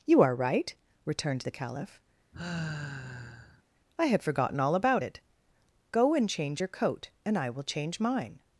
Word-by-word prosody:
"You 330 +1 +10
are 125 - +4
right," 150 - 0 0.3
returned 145 -4 -2
the 120 - -6
Caliph, - - -9 2.0
"I 330 - +4
had 200 -9 +3
forgotten 140 -2 0
all 140 +7 +4
about 255 +6 +4
it. - - -8 0.7
Go 250 +7 +5
and 250 -9 +3
change 145 -4 -2
your 185 - -1
coat, - - -3
and 210 0 +1
I 125 -8 -2
will 140 - -8
change 155 +5 -4
mine." 240 +3 -1
175 Hz, 155 wpm, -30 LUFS, 140-235 Hz, 2.0 s, You